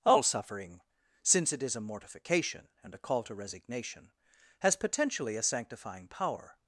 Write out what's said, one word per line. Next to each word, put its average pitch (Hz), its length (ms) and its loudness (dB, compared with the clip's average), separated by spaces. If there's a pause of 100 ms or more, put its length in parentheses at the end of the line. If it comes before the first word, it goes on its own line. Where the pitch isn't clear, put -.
All 220 200 8
suffering, 98 580 -4 (420)
since 175 280 4
it 135 100 -4
is 127 140 -2
a 117 60 -6
mortification - 880 -2 (120)
and 95 140 -16
a - 20 -18
call 123 260 0
to 107 120 -10
resignation, 101 760 -10 (500)
has 190 160 4
potentially 202 580 0
a 110 80 -2
sanctifying 104 640 -6
power. - 480 -4 (120)